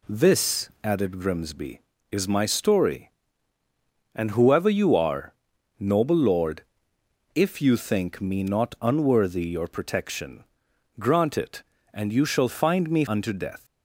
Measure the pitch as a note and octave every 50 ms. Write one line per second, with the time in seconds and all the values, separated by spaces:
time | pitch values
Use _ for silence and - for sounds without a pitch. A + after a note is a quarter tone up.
0 | _ - G#2+ G#2+ D3 F#3+ F#3+ - - - - - - - _ _ - G#2+ G2+ F#2+
1 | G2+ F#2+ F#2 F#2 F2+ G2 F2+ E2+ E2 D2+ D2+ C#2+ D#2 C2 A#1 - _ _ _ _
2 | _ _ - G2+ F#2+ G2+ G2+ G2+ G#2+ G#2 - - - G#3+ G#3 F#3+ D3 F#2 C#2 B1
3 | - _ _ _ _ _ _ _ _ _ _ _ _ _ _ _ _ _ _ _
4 | _ _ _ - A2 A2 G2+ A#2 A#2+ B2+ C#3 E3 F3+ G#3+ G#3 G3+ G#3 F3 A2+ E2
5 | E2 D#2 C#2+ C#2+ - - _ _ _ _ _ _ _ _ _ _ G2+ G2 G2+ G#2
6 | A#2+ C#3+ F3 E3+ C#3 G#2 F2+ F2 E2 D#2 D#2+ - _ _ _ _ _ _ _ _
7 | _ _ _ _ _ _ _ D3+ G3 F#3+ - - C#3+ C3+ A#2+ G#2+ - - A2+ G2
8 | F2+ F2 - - G2 F#2+ F#2+ G2 F#2+ F#2+ G2+ G#2+ A#2 - - _ - A#2 C3+ D#3
9 | D3+ C3+ B2+ A2+ G2+ F2+ F2 F2+ E2+ E2+ E2+ E2 E2+ E2+ - - F2+ - - F#2+
10 | - - - - D#2+ C2+ A#1+ - - _ _ _ _ _ _ _ _ _ _ -
11 | - A#2+ D#3 E3+ E3 D3 - - - - - - _ _ _ _ _ _ - F#2+
12 | G#2+ G#2 A2 B2+ D3+ - - - C3 A#2+ - - - D#3+ F3 F#3+ F3 D#3 E3 D#3+
13 | D3 G#2+ A2 G#2 - A#2+ G2+ F2+ - - - - _ _ _ _